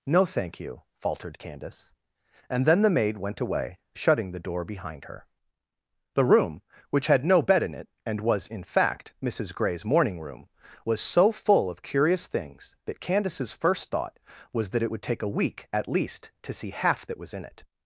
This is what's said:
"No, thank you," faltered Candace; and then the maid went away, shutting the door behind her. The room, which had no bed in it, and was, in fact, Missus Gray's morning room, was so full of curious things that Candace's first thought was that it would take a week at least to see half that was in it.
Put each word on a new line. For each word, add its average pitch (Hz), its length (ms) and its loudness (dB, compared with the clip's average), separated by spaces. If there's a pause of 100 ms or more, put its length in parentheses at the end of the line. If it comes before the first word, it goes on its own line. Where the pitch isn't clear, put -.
"No, 175 180 4
thank 95 340 -6
you," 67 220 -8 (180)
faltered 80 380 -6
Candace; - 560 -14 (560)
and 127 160 0
then 170 160 6
the 214 80 6
maid 110 300 2
went 98 200 -6
away, 85 380 -2 (160)
shutting 117 380 2
the 87 80 -8
door 87 260 -4
behind 85 400 -10
her. - 220 -16 (880)
The 135 100 4
room, 123 380 4 (260)
which 143 160 2
had 135 180 6
no 170 200 6
bed 190 180 4
in 85 140 -2
it, 76 120 -10 (160)
and 107 160 -2
was, 107 280 2
in 101 160 -8
fact, - 580 -2
Missus 113 300 -4
Gray's 95 340 -2
morning 113 340 2
room, 69 300 -12 (360)
was 110 160 0
so 202 320 4
full 139 360 2
of 87 140 -8
curious 165 460 0
things - 560 -8
that - 160 -6
Candace's 139 520 -2
first - 380 -2
thought 64 300 -4 (320)
was 107 180 -2
that 113 140 0
it - 80 -2
would 107 100 -6
take - 220 -4
a 104 120 -4
week 165 380 -4
at - 160 -2
least - 420 -4 (120)
to - 100 -8
see 104 160 -8
half - 380 -2
that - 100 -8
was - 160 -12
in 95 100 -8
it. - 200 -16 (220)